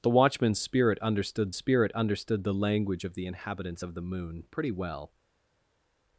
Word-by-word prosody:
The - - +5
watchman's 125 -4 +5
spirit 120 -5 +3
understood 105 -2 -1
spirit 120 0 +3
understood 105 -2 -1
the 100 - +1
language 100 -2 0
of 90 - -9
the 90 0 -6
inhabitants 90 -1 -7
of 90 -2 -8
the 85 - -8
moon 85 -2 -7
pretty 150 -6 -2
well. 90 -5 -7
100 Hz, 155 wpm, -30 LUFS, 90-110 Hz, -, The